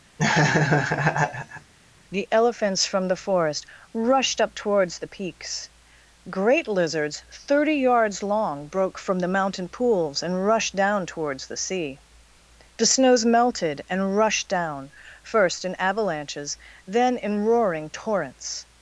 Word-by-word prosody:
The 195 Hz, +3 st, -4 dB
elephants 220 Hz, -4 st, +3 dB
from 190 Hz, -2 st, -2 dB
the 185 Hz, -2 st, -1 dB
forest 170 Hz, -7 st, -1 dB, 0.3 s
rushed 240 Hz, +2 st, +2 dB
up 215 Hz, -1 st, +1 dB
towards 200 Hz, -5 st, 0 dB
the -, -, -11 dB
peaks; 180 Hz, -, -8 dB, 0.6 s
great 240 Hz, -, +2 dB
lizards 160 Hz, -6 st, -2 dB
thirty 295 Hz, +2 st, +1 dB
yards 240 Hz, -8 st, +2 dB
long 200 Hz, -8 st, -2 dB
broke 190 Hz, +3 st, -2 dB
from 195 Hz, -2 st, -3 dB
the 180 Hz, -1 st, -2 dB
mountain 190 Hz, -1 st, -1 dB
pools 175 Hz, -, 0 dB
and 185 Hz, +4 st, -3 dB
rushed 220 Hz, -2 st, +2 dB
down 195 Hz, -1 st, +1 dB
towards 150 Hz, -5 st, -7 dB
the -, -, -10 dB
sea. 160 Hz, -8 st, -4 dB, 0.8 s
The 230 Hz, -, +3 dB
snows 250 Hz, 0 st, +6 dB
melted 230 Hz, -, +2 dB
and 195 Hz, +2 st, -1 dB
rushed 215 Hz, -1 st, +2 dB
down, 155 Hz, -7 st, -4 dB, 0.3 s
first 185 Hz, -5 st, +1 dB
in 185 Hz, -, -5 dB
avalanches, 160 Hz, -7 st, -3 dB, 0.3 s
then 245 Hz, +5 st, +2 dB
in 205 Hz, 0 st, -3 dB
roaring 200 Hz, -10 st, +1 dB
torrents. 135 Hz, -, -5 dB
195 Hz, 125 wpm, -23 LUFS, 170-225 Hz, 0.8 s, snows